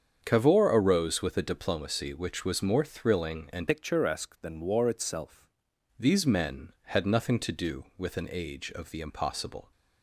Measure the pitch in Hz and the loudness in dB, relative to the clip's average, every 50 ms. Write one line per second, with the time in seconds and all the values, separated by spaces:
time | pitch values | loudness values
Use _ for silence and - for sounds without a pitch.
0 | _ _ _ _ _ - 117 113 110 147 185 214 214 - - 113 98 95 90 85 | _ _ _ _ _ 2 2 6 6 6 6 8 6 6 4 6 6 6 6 4
1 | 82 80 - - - 90 - 98 76 - 90 - - - 87 78 73 - - - | 4 0 -2 -2 -4 -2 -2 -2 -2 -2 -6 -4 -2 -4 -4 -4 -4 -6 -6 -6
2 | - 71 71 78 90 90 - - - 92 87 - 98 98 107 139 156 - - - | -6 -8 -6 -6 -8 -6 -6 -4 -4 -2 -2 0 0 2 2 0 0 -2 -10 -2
3 | - 117 107 87 82 80 80 80 80 - - 90 85 - 156 - - - 170 165 | 2 2 2 4 2 -4 -6 -8 -10 -10 -8 -6 -2 -2 -2 -2 -2 -2 0 0
4 | 131 82 76 - - _ - _ - 85 80 80 82 90 104 117 120 120 113 - | 2 0 0 -2 -6 _ -14 _ -10 -10 -8 -6 -4 0 0 2 2 0 0 -2
5 | - - - 82 76 _ - _ _ _ _ _ _ _ _ _ _ _ _ - | -6 -6 -6 -6 -8 _ -16 _ _ _ _ _ _ _ _ _ _ _ _ 0
6 | 104 135 190 202 170 139 104 87 82 73 67 69 80 - _ _ _ - - 101 | 2 4 4 4 4 2 2 2 0 -2 -4 -10 -14 -18 _ _ _ -2 0 0
7 | 87 98 104 117 - - 123 110 - - 82 - 90 82 69 67 - _ _ - | 2 2 0 0 2 0 -2 -2 -2 -4 -4 -4 -4 -4 -4 -6 -12 _ _ -8
8 | 92 87 - - 85 - - 90 85 76 71 65 - - - - 69 - - 80 | -8 -6 -6 -6 -8 -6 -6 -6 -6 -6 -8 -10 -12 -10 -10 -12 -12 -10 -10 -10
9 | 78 76 - - 78 69 - - - 69 - - - _ _ _ _ _ _ _ | -10 -10 -6 -4 -4 -4 -4 -6 -10 -8 -10 -14 -16 _ _ _ _ _ _ _